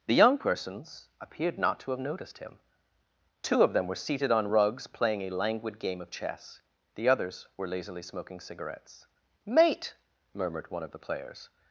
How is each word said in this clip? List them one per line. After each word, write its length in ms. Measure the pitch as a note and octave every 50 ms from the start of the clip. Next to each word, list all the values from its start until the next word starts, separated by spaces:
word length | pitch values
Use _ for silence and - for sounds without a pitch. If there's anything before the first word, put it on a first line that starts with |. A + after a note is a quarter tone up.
| _
The 80 | - A#2
young 220 | D3 G3+ B3 C#4+
persons 720 | C#4 - G2+ F2+ - - F#2+ F#2+ A2 D#3 - - - - _ _ _
appeared 380 | G#2+ - - - D#3 F3 C#3+
not 220 | G#2+ F#2 F2+ - -
to 100 | - -
have 80 | C3 B2+
noticed 400 | C3 C#3 E3 F#3 F#2+ - - -
him. 180 | - - - - _ _ _ _ _ _ _ _ _ _ _ _ _ _ _ _
Two 220 | - - C4 C4 G3+
of 100 | A#2 F#2+
them 140 | G#2 F#2
were 80 | F2+ F#2
seated 360 | - - - C#3+ C3 C#3 B2
on 160 | A#2 A2 G#2
rugs 420 | G#2 G#2 G#2+ G#2 G#2 A2+ B2+ -
playing 340 | - - - A#2+ A2 G#2+ G2+
a 80 | G2 F#2+
languid 500 | F#2 F#2 G2 A2 A2 A2 A#2 A2+ G#2 G#2+
game 220 | - F#2+ F#2 F2+
of 120 | F2 -
chess, 500 | - - G2 E2+ D#2+ - - - - - _ _ _ _ _ _ _
the 140 | - A2+ B2
others 380 | C3 A2+ F#2+ F2+ F#2 - - _ _
were 100 | - F#2+
lazily 360 | F2+ F2+ F#2 F2 G2+ F2+ F2
smoking 380 | E2+ - - F#2 E2+ - F#2 F2+
cigarettes. 680 | - - F2 F2 E2 D#2 D#2 - _ - - - - _ _ _ _ _ _ _ _
'Mate!' 500 | G3+ A#3 D#4 E4+ E4 B3 - - - - _ _ _ _ _ _ _
murmured 380 | _ G#2 F#2+ F2 E2 E2 D#2+ -
one 120 | F2+ E2+
of 80 | E2 D2+
the 80 | - D#2+
players. 500 | - - E2 C#2 C2+ A#1+ - - - - _ _ _ _